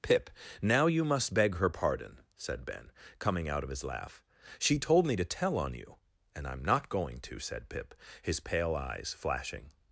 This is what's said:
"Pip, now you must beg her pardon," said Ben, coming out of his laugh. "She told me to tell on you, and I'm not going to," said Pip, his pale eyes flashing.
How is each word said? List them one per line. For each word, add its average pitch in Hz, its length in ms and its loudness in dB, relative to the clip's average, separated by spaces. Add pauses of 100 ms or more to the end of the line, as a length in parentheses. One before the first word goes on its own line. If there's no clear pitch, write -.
"Pip, - 280 4 (320)
now 123 260 6
you 165 180 4
must 135 300 0
beg 104 220 4
her 87 140 4
pardon," 60 540 -2 (140)
said 60 280 -6
Ben, 55 280 -10 (260)
coming 90 300 0
out 73 160 -2
of - 60 -8
his 65 140 -6
laugh. 62 400 -8 (340)
"She 151 200 2
told 165 280 4
me 127 100 2
to 87 80 0
tell 180 340 -2
on 67 160 -2
you, 53 240 -14 (360)
and 71 120 -8
I'm 65 180 -6
not 123 260 0
going 73 280 -2
to," - 220 -10
said - 280 -8
Pip, - 260 -10 (280)
his - 180 -2
pale 85 340 0
eyes 62 420 -6
flashing. - 560 -4 (200)